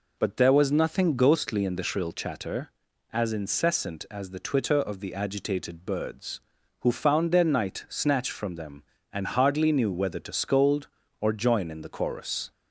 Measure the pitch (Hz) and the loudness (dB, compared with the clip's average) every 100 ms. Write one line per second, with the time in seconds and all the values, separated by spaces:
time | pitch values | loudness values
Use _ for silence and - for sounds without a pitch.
0 | _ _ 104 - 127 139 139 147 160 - | _ _ -4 4 6 6 4 2 2 2
1 | 180 127 131 160 - 104 98 90 85 101 | 0 4 4 4 0 -2 -2 -2 -4 -2
2 | 85 - - 80 82 104 151 _ _ _ | -4 -4 -8 -6 -6 -6 -8 _ _ _
3 | _ 117 113 110 98 - 170 - 95 78 | _ -2 -2 -2 -4 0 0 0 -6 -8
4 | - 101 92 92 - 135 127 147 - 98 | -10 -10 -8 -8 -2 -2 2 0 0 -6
5 | 95 101 104 101 - 95 92 85 92 92 | -6 -4 -4 -4 -4 -4 -4 -10 -6 -4
6 | 67 57 - - _ _ _ _ 123 117 | -4 -8 -14 -14 _ _ _ _ 0 2
7 | 147 151 165 175 165 135 98 - - - | 2 2 4 4 4 2 0 -4 -10 -2
8 | 147 135 - - 95 85 78 71 _ _ | 0 0 -2 -6 -6 -6 -10 -12 _ _
9 | _ 101 95 123 139 143 156 147 110 87 | _ -6 -2 2 2 4 2 2 2 0
10 | 95 85 - - - 135 143 143 - _ | -2 -2 -8 -8 0 4 4 2 -4 _
11 | _ _ 107 107 120 113 85 80 78 - | _ _ -2 0 2 2 0 -8 -10 -4
12 | 80 67 - - - _ _ | -4 -4 -8 -8 -10 _ _